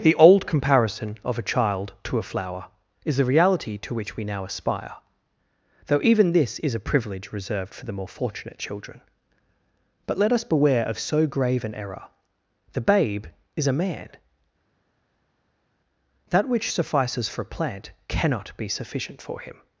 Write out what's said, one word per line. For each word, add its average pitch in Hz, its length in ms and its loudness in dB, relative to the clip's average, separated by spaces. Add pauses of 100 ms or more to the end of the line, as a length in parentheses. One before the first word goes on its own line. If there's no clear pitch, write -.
The 160 140 6
old 180 320 10
comparison 120 760 0
of 123 140 -4
a 113 100 -6
child 101 460 -2 (120)
to - 120 -2
a 104 60 -2
flower 92 460 -8 (360)
is 143 120 0
the 135 80 4
reality 151 520 2
to - 160 -10
which 110 240 -6
we 110 60 -6
now 101 200 -6
aspire; - 520 -6 (880)
though 147 160 2
even 208 300 6
this 165 260 2
is 135 160 -2
a 110 160 -6
privilege 107 420 -2
reserved 98 400 -6
for - 140 -16
the 110 60 -6
more 95 160 -8
fortunate - 500 -8
children. - 440 -12 (1040)
But - 100 -2
let 208 160 2
us 233 100 0
beware 139 440 2
of 113 100 -4
so 156 300 0
grave 127 360 0
an 110 120 -8
error. 98 320 -10 (680)
The 117 80 -4
babe 117 460 2 (280)
is 139 120 -2
a 135 120 0
man. 165 300 -6 (2250)
That 208 180 2
which 247 220 0
suffices 131 580 -2
for - 140 -8
a - 100 -10
plant 113 380 -6 (160)
cannot - 500 -2
be 107 120 -8
sufficient - 520 -8
for - 200 -10
him. - 160 -16 (240)